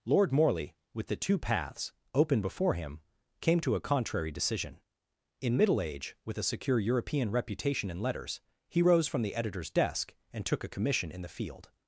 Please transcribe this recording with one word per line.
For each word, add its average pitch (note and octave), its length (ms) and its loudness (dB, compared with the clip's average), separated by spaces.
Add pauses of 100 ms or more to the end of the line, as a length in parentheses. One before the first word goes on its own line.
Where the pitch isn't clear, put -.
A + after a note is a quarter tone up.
Lord D#3 280 4
Morley, B2 420 2 (220)
with A2 120 -4
the" G#2+ 80 0 (120)
two G3 100 4
paths" - 560 -2 (220)
open C3+ 260 4
before B2+ 320 0
him, D#2 280 -6 (380)
came E3+ 200 2
to B2 160 0
a F2+ 60 -2
contrary G#2 500 0
decision. D#2 480 -4 (640)
In B2 160 0
middle F3+ 220 4
age, D2+ 360 -6 (100)
with A2 140 -4
a G#2 40 -4
secure A#2+ 360 0
European A#2+ 500 0
reputation G#2+ 640 -2
in E2+ 80 -6
letters, G2 420 -6 (260)
he E3+ 140 0
rose E3+ 300 6
from B2 140 0
the G#2 120 -2
editor's F2+ 360 -4
desk - 440 0 (180)
and G#2+ 140 -4
took - 160 -2
a G2 60 -8
commission G2+ 420 -2
in F2+ 120 -8
the F2 120 -10
field. - 360 -8 (160)